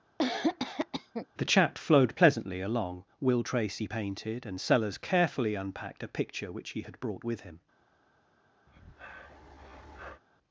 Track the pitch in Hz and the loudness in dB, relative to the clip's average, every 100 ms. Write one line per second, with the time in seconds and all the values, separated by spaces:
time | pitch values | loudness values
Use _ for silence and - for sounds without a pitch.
0 | _ _ 254 - 330 - 247 - - - | _ _ -4 0 -2 -2 -8 -6 -6 -8
1 | - 226 - - - 202 165 - - 147 | -8 -10 -10 -4 4 4 4 0 6 6
2 | 123 - 170 127 - 92 98 117 92 90 | 6 6 6 6 -6 -4 -2 -2 -2 -6
3 | - _ 131 123 113 127 107 - 107 113 | -14 _ 2 2 2 0 -2 -2 -4 -2
4 | 101 95 110 117 117 92 - 131 107 - | -4 -4 -6 -8 -8 -8 4 4 4 -4
5 | - 185 175 - 110 104 98 95 101 - | 0 2 2 2 0 0 -4 -6 -12 -10
6 | 110 - - - 95 92 - 110 120 - | -8 -4 -4 -4 -8 -8 -6 -8 -8 -8
7 | 120 95 117 113 95 85 _ _ _ _ | -6 -4 -4 -4 -8 -18 _ _ _ _
8 | _ _ _ _ _ _ _ - - - | _ _ _ _ _ _ _ -20 -20 -20
9 | - - - - - - - - - - | -20 -18 -20 -20 -20 -20 -20 -20 -20 -16
10 | - - _ _ _ | -16 -16 _ _ _